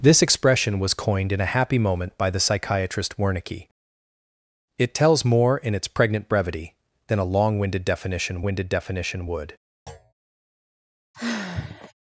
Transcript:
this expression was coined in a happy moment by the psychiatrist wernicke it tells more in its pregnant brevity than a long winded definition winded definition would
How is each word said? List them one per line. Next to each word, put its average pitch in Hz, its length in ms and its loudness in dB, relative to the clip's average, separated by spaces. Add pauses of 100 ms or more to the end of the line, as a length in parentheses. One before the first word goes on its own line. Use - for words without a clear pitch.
this 151 200 8
expression 123 560 2
was 95 160 0
coined 98 360 0
in 98 80 0
a 98 60 0
happy 127 320 0
moment 95 400 0
by 95 140 0
the 92 80 -4
psychiatrist 98 800 -2
wernicke 92 480 -4 (1120)
it 123 160 -2
tells 156 280 4
more 120 360 4
in 107 160 -4
its 95 120 -6
pregnant 107 400 0
brevity 82 460 -2 (340)
than 107 120 0
a 95 40 0
long 101 360 2
winded 95 260 -2
definition 92 580 -4
winded 95 260 -2
definition 90 560 -4
would 80 320 -8 (2500)